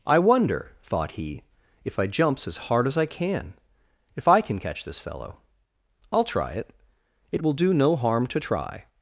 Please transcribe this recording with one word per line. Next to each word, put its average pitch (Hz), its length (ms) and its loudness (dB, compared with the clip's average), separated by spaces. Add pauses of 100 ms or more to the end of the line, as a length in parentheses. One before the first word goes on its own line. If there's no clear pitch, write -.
'I 151 140 4
wonder,' 202 520 2 (120)
thought 82 280 -2
he, 76 320 -8 (400)
'if - 140 -6
I 98 100 0
jumps 139 400 0
as 98 100 -8
hard 120 300 0
as 135 100 -2
I 160 80 2
can, 156 500 -6 (600)
if - 120 0
I 190 140 8
can 208 180 -4
catch - 260 -8
this - 140 -10
fellow. - 400 -12 (760)
I'll 226 120 2
try 69 280 -2
it. - 220 -10 (580)
It 147 120 -4
will 156 120 2
do 180 200 2
no 151 220 4
harm 120 320 0
to - 120 -4
try.' 95 460 -6 (160)